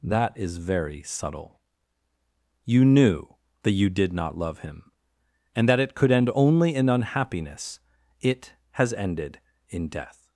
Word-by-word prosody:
'That 115 +2 0
is 90 -5 -7
very 85 -5 -4
subtle.' - - -9 1.1
'You 125 +3 +5
knew 135 - +5 0.3
that 105 - +2
you 100 0 +2
did 95 -1 -1
not 80 -2 -5
love 80 -2 -6
him, - - -16 0.6
and 115 +2 +2
that 125 0 +6
it 135 - -1
could 135 -2 +3
end 125 -1 +4
only 160 +4 +4
in 130 -2 +2
unhappiness. 115 - -3 0.4
It 130 0 -3 0.2
has 125 -3 0
ended 90 -6 -6 0.3
in 85 -2 -7
death.' - - -12
115 Hz, 145 wpm, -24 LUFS, 85-130 Hz, 1.1 s, that